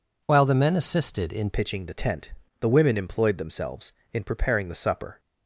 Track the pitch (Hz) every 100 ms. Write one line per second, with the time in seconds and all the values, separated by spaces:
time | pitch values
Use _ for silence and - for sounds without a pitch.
0 | _ _ - 147 139 131 147 180 - 170
1 | 143 - 82 98 104 107 101 98 92 -
2 | 123 80 - - _ _ 117 135 151 107
3 | 92 - 110 90 80 - 73 73 - _
4 | _ 117 - 117 - 110 92 82 107 -
5 | - - _ _